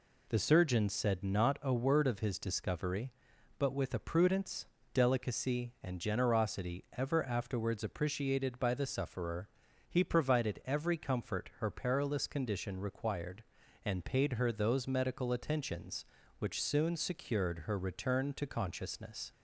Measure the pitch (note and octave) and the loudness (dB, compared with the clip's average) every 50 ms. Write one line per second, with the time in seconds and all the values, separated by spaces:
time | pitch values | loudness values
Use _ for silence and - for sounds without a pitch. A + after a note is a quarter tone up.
0 | _ _ _ _ _ - - G#2+ - - D3+ E3+ E3+ C#3+ B2 A2+ G#2+ G2+ - - | _ _ _ _ _ -2 0 0 4 6 6 6 6 6 4 2 2 2 0 0
1 | - G#2+ G2 F2+ G2 G2 F#2+ G#2 A2+ B2+ C#3+ - - C3+ B2+ A#2 A#2+ C3 C#3+ D3+ | 0 0 0 0 0 0 2 4 4 2 2 0 0 0 0 2 4 4 4 4
2 | D3 C3+ A2 - A2+ G#2 F#2 - - G2 - - - F#2+ F2+ - - F2+ F#2 G2+ | 4 2 0 0 -2 -2 -2 -2 -4 -4 -4 -2 -2 -2 -2 0 0 -2 -2 -2
3 | B2 C3 - _ _ _ - - - - - _ C#3+ C3 - C#3 C3+ - - A2+ | -4 -6 -10 _ _ _ -20 -20 -20 -20 -4 _ -2 -2 0 -2 -2 -2 -2 -6
4 | - - - E3 F3 F3+ F#3+ G3 G3 - - - - - _ _ _ _ _ B2+ | -4 0 4 4 4 6 4 0 -2 -4 -8 -10 -12 -14 _ _ _ _ _ 4
5 | B2 B2 C3 C3 - B2+ A2+ - - C3 B2 B2 A#2+ A#2 - _ - F#2+ F#2 F2 | 4 6 4 2 0 -2 -4 -2 -2 -2 -2 -2 -4 -6 -10 _ -6 -6 -6 -2
6 | - G#2+ G#2 A#2 B2+ B2 A#2 A2+ A2+ G#2+ - - F2 F2+ F2 F2 - _ - - | 0 0 2 2 4 4 4 4 4 2 0 -4 -4 -4 -4 -6 -8 _ -6 -6
7 | C3+ C#3 E3 E3 - C3 A#2+ A#2+ A#2+ - - A#2 A2 A2+ A#2 A2 - G2+ _ - | -2 0 0 0 0 0 -2 -2 -2 -2 -2 0 0 0 0 0 -4 -6 _ -2
8 | D3+ D3+ - - C#3+ C3+ C3+ C3+ C3+ C3 A#2+ - C3 A#2+ B2 B2+ C#3 - - - | -2 -2 0 -2 -2 0 0 0 0 -2 -2 0 0 0 2 0 -2 -4 -2 -4
9 | F2 - - F#2+ E2+ E2+ E2+ E2+ G2 - _ _ _ _ _ _ - _ - F3 | -4 -4 -4 -4 -4 -2 -4 -4 -6 -10 _ _ _ _ _ _ -20 _ 0 0
10 | F3+ - - E3 C#3+ C3 B2+ A#2+ A2+ A2 G2 - - B2+ C#3 D3+ D#3 E3+ E3+ D#3+ | 2 4 2 2 4 4 4 4 4 0 -2 -2 -4 -4 -2 -2 0 -2 -2 -2
11 | - - C3 B2 - - - F2+ - - - - A2+ G#2 - - - B2 C3 C#3 | 0 -2 -2 -2 0 -2 -4 -4 -4 -8 -8 -4 -4 -4 -4 -2 -2 0 0 2
12 | C#3+ C#3 D3 C3+ - - - C#3+ C3 A2+ G2+ F#2 - G#2 G2 F#2 G2 G2+ - - | 0 0 -2 -2 -4 -4 -2 -2 0 0 -2 -2 -2 -4 -4 -4 -4 -6 -6 -2
13 | - A2 G2+ F2 E2+ F2+ F#2 G#2 - _ _ - - - - - - G#2+ F#2+ F#2 | -2 -2 -2 -2 -4 -6 -8 -12 -16 _ _ -20 -20 -20 -20 -8 -4 -2 -2 -2
14 | - - - C3 C#3 C#3+ C3 G#2+ B2 A#2+ A2 G#2 G#2 A2 B2+ C3+ B2+ C3+ C3 C3 | -2 0 0 2 2 2 2 0 0 0 2 2 2 2 2 2 0 0 0 0
15 | C3 B2+ B2 - C3 B2 B2 A#2+ - - D3+ D#3 C#3 - F#2 E2+ F2+ G2 - - | 0 0 -2 -2 -2 0 0 -2 0 -2 -2 -2 -2 -4 -6 -6 -6 -8 -10 -10
16 | - - - - - - - - G#2+ G2+ - - - - - D3 D#3 E3+ F3 D#3+ | -12 -14 -20 -20 -20 -20 -8 -6 -4 -4 -4 -4 -4 0 2 2 2 2 0 -2
17 | - - E3+ - - - A#2 G#2 F#2 F2 E2+ E2 D#2 - G#2+ F#2+ F#2 F#2+ F2+ - | -4 -6 -6 -8 -4 -2 0 0 2 0 -2 -4 -2 -2 -2 0 -2 -4 -4 -2
18 | - C3 B2+ C3 C3 C#3+ C#3+ - D3 C3+ - A#2+ G2+ F2 - - G2 - - - | -2 0 0 2 0 -2 -2 -4 -6 -4 -2 -2 -2 -2 -2 -6 -8 -8 -8 -10
19 | G#2 A2 A2 - - - - _ | -10 -12 -10 -10 -12 -12 -12 _